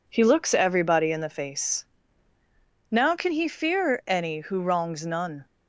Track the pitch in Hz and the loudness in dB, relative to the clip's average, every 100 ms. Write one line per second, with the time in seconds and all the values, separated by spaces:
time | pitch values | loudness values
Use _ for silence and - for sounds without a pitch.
0 | _ - 226 320 - 220 185 185 170 165 | _ 4 6 4 4 2 2 2 4 4
1 | 160 160 156 - 139 139 - - - _ | 2 -2 -6 -8 -8 -6 -4 -6 -8 _
2 | _ _ _ _ _ _ _ _ _ 220 | _ _ _ _ _ _ _ _ _ 2
3 | 285 339 359 311 330 - 320 381 349 247 | 2 0 -2 -2 -4 -2 -2 0 0 -2
4 | - 185 170 156 156 190 180 175 170 156 | -2 -2 -2 -8 -6 -4 0 -2 -2 -6
5 | 165 165 180 147 135 _ | -6 -6 -6 -10 -16 _